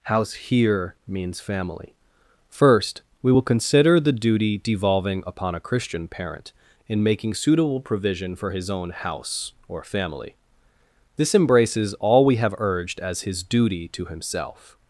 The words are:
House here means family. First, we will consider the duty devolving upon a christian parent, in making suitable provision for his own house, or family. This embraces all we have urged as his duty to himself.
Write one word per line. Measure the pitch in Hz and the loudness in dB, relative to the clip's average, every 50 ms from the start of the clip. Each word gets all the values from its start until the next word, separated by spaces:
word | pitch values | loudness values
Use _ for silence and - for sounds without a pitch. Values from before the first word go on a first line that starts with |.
| _ | _
House | - 107 110 107 - - | 0 0 0 0 -2 -6
here | - - - 127 123 117 107 104 95 90 87 - _ _ | -14 -4 0 2 4 4 4 2 0 -2 -6 -10 _ _
means | - 95 92 92 90 87 | -8 -8 -6 -6 -6 -8
family. | - - - 101 95 90 87 - - - - _ _ _ _ _ _ _ _ _ _ _ _ | -10 -8 -6 -4 -4 -4 -6 -8 -12 -16 -18 _ _ _ _ _ _ _ _ _ _ _ _
First, | - - 143 139 120 104 - - - - _ _ _ _ | 0 4 6 6 6 4 2 -4 -10 -14 _ _ _ _
we | - 127 | 2 4
will | 127 131 | 4 4
consider | 127 - 120 113 - - - 143 147 160 175 170 | 4 2 0 0 2 2 4 4 6 6 4 4
the | 147 147 | 4 2
duty | 135 110 110 113 110 104 107 107 104 101 | 0 2 2 2 2 2 2 0 -2 -2
devolving | _ 113 110 95 101 98 95 98 90 101 95 95 - | _ -2 -2 0 2 2 2 2 0 -2 -4 -4 -6
upon | 90 - - 95 90 87 | -8 -10 -6 -6 -4 -4
a | 85 | -6
christian | - - 123 123 - - - 82 82 | -6 -4 -4 -4 -4 -6 -8 -8 -8
parent, | 85 - - 90 80 76 - - - _ _ _ _ _ _ _ | -8 -10 -10 -8 -8 -10 -12 -16 -20 _ _ _ _ _ _ _
in | - 110 104 104 | -4 -2 0 2
making | 107 107 - - 110 104 | 2 0 0 -2 -6 -6
suitable | - - 151 156 156 160 147 131 131 | 0 2 4 4 4 4 0 -2 -4
provision | 135 - 113 98 98 101 95 85 95 92 90 | -2 -4 -4 -2 0 -2 -2 -2 -6 -8 -8
for | - 104 95 | -6 -6 -6
his | 92 92 90 95 | -6 -6 -4 -4
own | 101 92 87 85 | -4 -4 -4 -6
house, | 85 - - 90 80 - - - - - - - _ _ _ | -8 -8 -6 -6 -6 -6 -8 -10 -8 -8 -10 -12 _ _ _
or | - 90 80 | -12 -12 -12
family. | - - - 101 92 85 76 65 - - _ _ _ _ _ _ _ _ _ _ _ _ _ _ _ _ _ | -10 -6 -4 -4 -4 -4 -6 -10 -12 -14 _ _ _ _ _ _ _ _ _ _ _ _ _ _ _ _ _
This | - 156 - - | -4 -2 2 4
embraces | 202 170 127 127 120 117 110 - 113 107 101 101 | 4 6 6 6 6 6 4 0 -2 -2 -2 -4
all | - - 104 117 131 139 | -2 2 4 6 6 6
we | 139 127 | 6 4
have | 113 117 107 98 | 4 0 -2 -2
urged | - 107 101 92 87 87 87 - - | -2 -2 -2 -2 -2 -4 -8 -10 -8
as | 90 92 90 - | -6 -6 -6 -6
his | - 101 95 87 | -6 -6 -6 -6
duty | 90 - 120 120 117 110 98 85 85 82 | -4 0 2 2 2 2 0 -4 -8 -10
to | - - 90 | -10 -10 -10
himself. | - 82 82 - - - 87 73 60 - - - - _ _ _ | -8 -10 -12 -10 -8 -6 -6 -6 -8 -12 -18 -20 -20 _ _ _